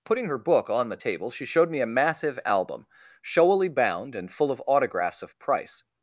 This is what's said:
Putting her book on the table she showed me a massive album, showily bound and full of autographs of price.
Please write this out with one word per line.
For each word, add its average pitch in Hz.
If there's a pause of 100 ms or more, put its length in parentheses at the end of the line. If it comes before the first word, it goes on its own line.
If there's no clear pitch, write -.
Putting 233
her 147
book 123
on 117
the 98
table 104
she -
showed 165
me 151
a 120
massive 139
album, 92 (340)
showily 190
bound 120
and 92
full 143
of 123
autographs 98
of -
price. - (200)